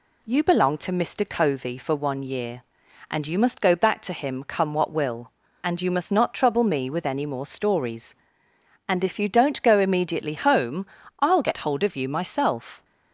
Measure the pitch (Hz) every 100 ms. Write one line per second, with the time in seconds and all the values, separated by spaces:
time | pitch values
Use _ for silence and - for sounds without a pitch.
0 | _ _ - 262 311 285 139 151 - 180
1 | 170 - 208 - 156 135 127 123 - 147
2 | 143 139 131 131 120 123 _ _ _ -
3 | - 156 147 175 240 - 190 175 220 -
4 | - 175 139 131 139 - 151 151 - 156
5 | 139 117 123 _ _ _ 180 170 180 180
6 | - 202 240 - 254 226 226 151 127 160
7 | 143 135 147 127 139 - 208 185 123 113
8 | - - _ _ _ _ _ _ - 185
9 | 185 - 202 233 277 - 240 208 190 185
10 | 180 165 151 151 285 254 120 160 190 -
11 | - _ 302 359 - - 151 143 196 139
12 | 131 151 185 - 262 120 - - _ _
13 | _